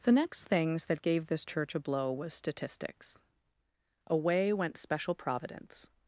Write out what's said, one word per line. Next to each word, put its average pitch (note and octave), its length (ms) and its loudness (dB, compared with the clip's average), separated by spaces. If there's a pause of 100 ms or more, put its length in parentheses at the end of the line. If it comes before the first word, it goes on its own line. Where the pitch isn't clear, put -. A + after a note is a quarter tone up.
The A#3+ 80 6
next C#4+ 340 4
things D#3+ 400 2
that D#3+ 180 -2
gave E3 240 2
this D#3+ 180 -2
church - 320 -4
a E3 40 0
blow C3+ 340 0
was D#3 200 -6
statistics. - 880 -8 (840)
Away F3 460 2
went F3+ 240 -2
special - 360 -2
providence. - 760 -6 (200)